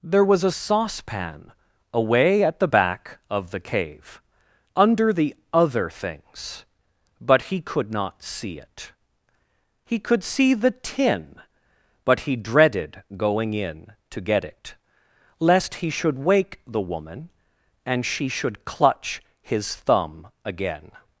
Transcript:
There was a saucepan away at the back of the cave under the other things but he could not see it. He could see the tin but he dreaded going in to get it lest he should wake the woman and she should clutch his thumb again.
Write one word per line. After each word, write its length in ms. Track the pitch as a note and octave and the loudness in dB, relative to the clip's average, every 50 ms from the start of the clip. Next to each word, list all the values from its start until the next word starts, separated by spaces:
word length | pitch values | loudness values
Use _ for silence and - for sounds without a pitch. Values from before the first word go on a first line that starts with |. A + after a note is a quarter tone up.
| - | -2
There 220 | D#3 F#3 G3+ G3+ | 2 4 4 6
was 180 | G3 G3+ F3 F3+ | 6 4 4 4
a 80 | F#3+ | 0
saucepan 1000 | - - - - G#3 G#3+ A3+ G#3 - - - - A2+ G2+ F2 E2 D2+ C#2+ - - _ _ _ _ _ _ _ _ - | -2 -2 -2 0 0 0 0 -2 -6 -10 -10 -8 -6 -6 -6 -6 -8 -14 -20 -20 _ _ _ _ _ _ _ _ -2
away 500 | A#2 A2+ A2 A#2 B2 C#3 F3 G3 G#3 G3+ | -2 0 2 4 4 4 4 4 2 2
at 160 | D#3+ E3+ _ | 0 0 _
the 80 | G3 | -2
back 540 | D3+ - G#2 F#2 F2+ F2+ - _ - - _ _ _ | 4 4 4 4 4 -2 -6 _ -20 -20 _ _ _
of 220 | G2+ G2+ F#2 E2+ | -6 -6 -4 -6
the 80 | G2 F#2+ | -10 -10
cave 640 | _ - - G#2 F2 D2+ D2 - _ - - - _ _ _ _ _ _ _ _ _ _ _ | _ -4 -4 -4 -4 -4 -10 -18 _ -20 -20 -20 _ _ _ _ _ _ _ _ _ _ _
under 360 | F3+ G3 A3 A#3 G3+ A3 A3 | 4 4 4 4 2 2 0
the 240 | G#3 E3+ D3+ C#3+ - _ _ _ - | 2 0 0 -2 -4 _ _ _ 4
other 340 | E3 E3+ D3+ A#2+ A#2 F#2 E2 | 4 4 4 2 -2 -2 -2
things 760 | - - - F2+ D#2 D2+ _ _ _ - - - - - - _ _ _ _ _ _ _ _ _ _ _ | -6 -8 -8 -8 -8 -10 _ _ _ -14 -14 -14 -14 -16 -20 _ _ _ _ _ _ _ _ _ _ _
but 240 | A#2 B2 C3+ C3 - | 2 4 4 4 4
he 180 | - F#3+ F#3 | -4 -8 -8
could 280 | D#3 - - D3+ A#2 G2+ | -8 -4 -4 -4 -4 -2
not 320 | A2+ G#2+ G2 F#2+ - _ | -4 -4 -4 -4 -8 _
see 360 | - - - - - G2 E2+ C2+ | -14 -12 -10 -8 -8 -10 -10 -12
it. 340 | - _ _ - - - _ _ _ _ _ _ _ _ _ _ _ _ _ _ _ _ _ _ _ | -16 _ _ -18 -18 -18 _ _ _ _ _ _ _ _ _ _ _ _ _ _ _ _ _ _ _
He 120 | _ A#3 A3 | _ -6 -6
could 240 | - - A#3+ A3+ | 0 0 0 0
see 300 | - - - - C4+ C4 | 0 -4 0 2 4 2
the 200 | C4 G#3+ A3 B3+ | 2 2 2 0
tin 640 | B3+ _ - - - - C#4 A#3 A#2+ F2 D#2 C#2 - - - _ _ _ _ _ _ _ _ _ _ _ _ | 0 _ -12 -10 -4 0 2 2 0 0 -4 -14 -20 -20 -20 _ _ _ _ _ _ _ _ _ _ _ _
but 160 | - B2+ - | 2 2 2
he 160 | - D3 C3 | 2 -6 -6
dreaded 680 | A#2 G2 A2+ A#2 D3 D#3 D3+ G#2 F#2+ D#2 C#2+ - G2 _ _ G2+ | -4 -4 0 4 6 6 6 4 -2 -6 -6 -12 -20 _ _ -6
going 380 | F#2+ G#2+ G#2 G#2 A2 A2+ A2 G#2+ | -2 0 0 0 0 -2 -2 -2
in 380 | G#2+ G2+ F2 D#2 D#2+ E2+ F#2+ G#2+ _ _ _ | -4 -4 -6 -8 -10 -16 -20 -20 _ _ _
to 100 | - A2 | -12 -10
get 240 | F2+ F#2+ G#2+ G2+ F2 | -2 0 0 0 0
it 300 | D#2 _ _ _ - - _ _ _ _ _ _ _ _ _ _ _ _ _ | -4 _ _ _ -20 -20 _ _ _ _ _ _ _ _ _ _ _ _ _
lest 380 | E3 E3 F3+ F#3+ - - - | 4 4 4 4 2 -2 -8
he 120 | - - D#3+ | -6 -6 -6
should 300 | - - - E3 C#3 C3 | -4 -2 -2 -2 -2 0
wake 420 | C3+ E3+ G3 G3 F3+ _ - _ _ | 0 2 2 2 2 _ -10 _ _
the 140 | - G#2 A2 | -6 -4 -4
woman 500 | F#2+ F2 F2 D#2+ D#2 D#2+ E2 A#2+ D#3+ F3 _ _ _ _ _ _ _ _ _ _ _ | -4 -4 -6 -8 -8 -12 -14 -14 -14 -16 _ _ _ _ _ _ _ _ _ _ _
and 180 | B2+ B2+ B2 A#2+ | -4 -4 -2 -2
she 240 | - - - C#3 C3 | -4 -4 -4 -4 -6
should 380 | - - - B2+ G#2 - _ | -4 -4 -6 -6 -6 -8 _
clutch 560 | - - - B3 - - _ - - - - _ _ _ _ | -14 0 4 4 4 4 _ -8 -10 -10 -10 _ _ _ _
his 360 | _ - A#2 G#2+ G2+ - - | _ -4 -4 -4 -2 -6 -10
thumb 520 | - _ - A#2+ G2 E2+ D#2 D2+ E2 F2+ G2+ _ _ _ | -6 _ 2 2 2 2 -2 -10 -16 -20 -20 _ _ _
again. 460 | G#2+ F#2 E2+ G2 F2+ D#2 D2+ D#2 - - - _ _ _ _ | -10 -8 -6 -6 -6 -6 -8 -14 -20 -20 -20 _ _ _ _